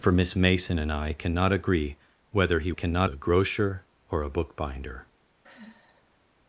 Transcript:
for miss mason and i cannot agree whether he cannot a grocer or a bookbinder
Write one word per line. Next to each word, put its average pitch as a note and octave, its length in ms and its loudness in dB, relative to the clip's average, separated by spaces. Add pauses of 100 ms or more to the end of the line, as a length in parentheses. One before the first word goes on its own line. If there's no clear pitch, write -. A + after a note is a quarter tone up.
for G2 100 4
miss F2+ 240 2
mason F#2 440 2
and D2+ 120 -2
i D2+ 220 -4
cannot F2+ 400 0
agree D#2+ 440 0 (360)
whether F2 280 2
he E2 120 -4
cannot F2 400 0
a C#2+ 100 -4
grocer F#2+ 680 0 (260)
or D#2 120 -2
a D2 80 -6
bookbinder C#2 800 -8 (1400)